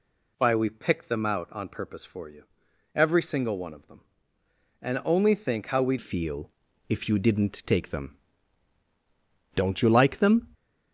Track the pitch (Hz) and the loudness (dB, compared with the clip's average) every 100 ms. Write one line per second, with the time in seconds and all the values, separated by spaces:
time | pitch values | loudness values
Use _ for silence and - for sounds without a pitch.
0 | _ _ _ _ 120 113 110 - - - | _ _ _ _ 2 2 0 -2 -2 -2
1 | - 113 107 98 85 104 95 - 95 - | -2 -4 -2 -4 -6 -10 -10 -10 -12 -12
2 | - 92 78 73 _ _ _ _ _ 151 | -14 -14 -14 -18 _ _ _ _ _ 0
3 | 156 170 - 139 120 98 87 76 _ - | 2 2 0 -2 -2 -4 -6 -12 _ -20
4 | _ _ _ _ _ _ _ _ 127 127 | _ _ _ _ _ _ _ _ -6 -4
5 | 147 175 208 208 - 113 - 131 131 131 | 0 2 2 2 -2 -4 -2 -2 0 -2
6 | - 92 80 71 71 _ _ _ _ 107 | -4 -4 -4 -6 -10 _ _ _ _ -4
7 | - 104 113 104 104 - - 98 - 78 | 0 2 2 2 -2 -2 -2 -2 -2 -10
8 | 67 - _ _ _ _ _ _ _ _ | -10 -16 _ _ _ _ _ _ _ _
9 | _ _ _ _ _ - 95 95 151 147 | _ _ _ _ _ -2 -2 0 4 4
10 | 139 - 202 226 - - _ _ _ | 4 2 2 2 0 -20 _ _ _